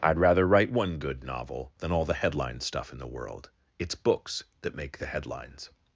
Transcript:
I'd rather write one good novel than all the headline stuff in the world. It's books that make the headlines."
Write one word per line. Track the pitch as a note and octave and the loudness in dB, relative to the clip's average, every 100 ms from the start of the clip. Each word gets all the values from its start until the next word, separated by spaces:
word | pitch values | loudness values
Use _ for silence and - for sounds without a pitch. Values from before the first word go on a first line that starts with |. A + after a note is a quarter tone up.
I'd | D#2+ D#2+ | 4 6
rather | F2+ F2+ F#2 | 6 6 6
write | G2+ G#2+ | 6 6
one | A#2+ F#2+ D#2+ | 2 0 -2
good | C#2+ C2 | -4 -6
novel | C2 B1 B1 B1+ C2 _ | -6 -6 -6 -8 -10 _
than | E2 | 0
all | E2+ | 0
the | D#2+ | 0
headline | - F2+ D2 B1+ A#1+ | 0 0 0 -4 -6
stuff | - B1+ B1 | -6 -6 -8
in | B1+ | -12
the | B1+ | -10
world. | B1 G#1+ - - _ _ _ | -8 -10 -12 -16 _ _ _
It's | G#2+ | -8
books | - A#2 F#2+ - - - _ | 0 2 2 -2 -10 -12 _
that | D2 | -8
make | C2+ C#2+ - | -8 -12 -10
the | |
headlines." | D#2 D2+ B1 B1 B1+ C2+ - _ _ | -6 -6 -6 -10 -12 -18 -20 _ _